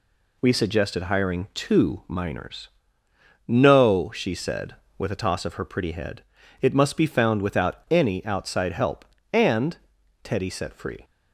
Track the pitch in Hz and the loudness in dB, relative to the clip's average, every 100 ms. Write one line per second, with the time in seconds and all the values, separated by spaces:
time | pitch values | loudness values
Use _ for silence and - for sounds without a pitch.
0 | _ _ _ _ 123 120 104 107 98 90 | _ _ _ _ 0 2 2 2 0 -4
1 | 87 98 92 87 98 - - 202 98 98 | -2 0 0 -2 -6 -12 0 2 2 -2
2 | - 90 87 64 - - - _ _ _ | -8 -6 -6 -8 -12 -18 -20 _ _ _
3 | _ _ _ _ - 120 139 139 120 92 | _ _ _ _ -2 6 8 8 6 2
4 | 82 - 98 85 - 53 - - _ _ | -2 -6 -6 -6 -6 -8 -8 -16 _ _
5 | 95 101 107 87 - - 92 - 87 80 | -6 -4 -2 -2 -6 -8 -8 -6 -6 -8
6 | 69 - _ _ - _ 131 131 143 - | -10 -12 _ _ -20 _ 0 2 0 0
7 | 156 - 113 107 98 98 90 - _ 170 | 0 2 2 2 0 0 0 -4 _ 2
8 | 131 92 110 98 - 104 92 85 101 - | 2 -2 -4 -6 -4 -4 -4 -2 -4 -4
9 | _ _ _ 220 208 113 147 - _ _ | _ _ _ 0 2 2 -2 -6 _ _
10 | _ _ - 113 92 - 76 - 67 58 | _ _ -6 -4 -4 -6 -10 -8 -12 -12
11 | - _ _ | -18 _ _